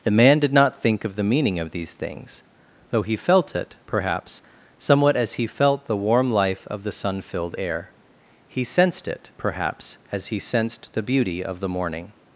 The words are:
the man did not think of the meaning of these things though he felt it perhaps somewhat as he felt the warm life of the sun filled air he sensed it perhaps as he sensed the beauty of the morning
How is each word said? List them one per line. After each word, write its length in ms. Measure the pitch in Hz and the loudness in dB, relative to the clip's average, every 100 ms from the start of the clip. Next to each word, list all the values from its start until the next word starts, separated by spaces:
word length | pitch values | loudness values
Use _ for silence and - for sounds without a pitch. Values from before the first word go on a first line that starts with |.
the 80 | - | 2
man 280 | 104 123 151 | 6 6 6
did 120 | 143 | 4
not 300 | 139 139 - | 4 4 2
think 220 | 117 107 | 0 0
of 120 | 107 | -2
the 80 | 98 | -2
meaning 360 | 101 135 127 87 | 0 2 2 0
of 120 | 82 | -4
these 220 | 87 82 | -6 -8
things 500 | - 87 - - - _ _ _ _ _ | -8 -10 -10 -14 -16 _ _ _ _ _
though 140 | 117 | -2
he 120 | 95 | 0
felt 400 | 110 - 185 - | -2 4 2 2
it 200 | - - - | -6 -8 -16
perhaps 560 | - 104 92 90 - - _ - _ _ | -4 -2 -2 -4 -6 -12 _ -20 _ _
somewhat 400 | - 143 143 123 | 2 4 4 2
as 160 | 117 | -2
he 120 | - 113 | -2 -4
felt 400 | - 143 139 - | 2 2 2 -2
the 100 | 104 | -2
warm 340 | 101 120 127 | 2 2 4
life 360 | 107 95 95 - | 2 2 -2 -8
of 140 | 104 | -8
the 100 | 101 | -4
sun 280 | - 101 98 | -4 -4 -4
filled 340 | - 90 87 95 | -6 -6 -6 -6
air 320 | 92 82 92 _ _ _ _ _ _ | -6 -6 -8 _ _ _ _ _ _
he 160 | - | -6
sensed 440 | 127 - 180 - - | -2 2 2 0 -8
it 240 | - - - | -10 -12 -6
perhaps 600 | 104 92 85 - - - _ | -6 -2 -4 -4 -10 -10 _
as 160 | 101 - | -8 -4
he 120 | 101 | -6
sensed 540 | - 117 113 - - | -2 -2 -2 -6 -8
the 100 | - | -6
beauty 400 | 107 135 107 87 | -2 0 0 -2
of 180 | 90 90 | -6 -6
the 80 | 92 | -4
morning 440 | 90 87 80 87 - _ | -4 -4 -6 -12 -20 _